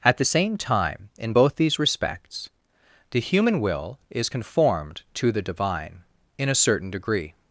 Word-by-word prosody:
At 120 0 +6
the 135 - +1
same 190 +9 +2
time 100 - -2
in 115 -1 -5
both 130 +4 +5
these 160 -2 +2
respects, 150 -2 -2 0.6
the 120 - +1
human 195 - +2
will 135 -2 -4
is 115 -2 -2
conformed 95 - 0
to 120 -3 +1
the 105 - -2
Divine, 90 -2 -5 0.3
in 135 0 -1
a 135 - +5
certain 95 0 +3
degree. 95 -4 -4
115 Hz, 160 wpm, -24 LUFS, 95-145 Hz, 0.6 s, At